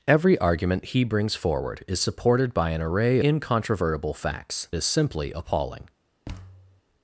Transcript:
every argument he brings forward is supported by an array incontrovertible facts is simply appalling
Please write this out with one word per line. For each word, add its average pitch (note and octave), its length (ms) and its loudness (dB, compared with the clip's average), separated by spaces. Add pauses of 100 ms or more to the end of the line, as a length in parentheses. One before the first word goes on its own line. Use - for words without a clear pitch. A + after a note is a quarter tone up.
every D#3+ 320 6
argument F2+ 460 2
he B2+ 180 0
brings G#2+ 320 0
forward C2 520 -2
is F#2 140 -2
supported B2 540 0
by E2 160 0
an D#2+ 100 -2
array G#2+ 420 2
incontrovertible G2 880 0
facts - 640 -6
is E2+ 100 -2
simply G#2 460 0
appalling - 560 -4 (1160)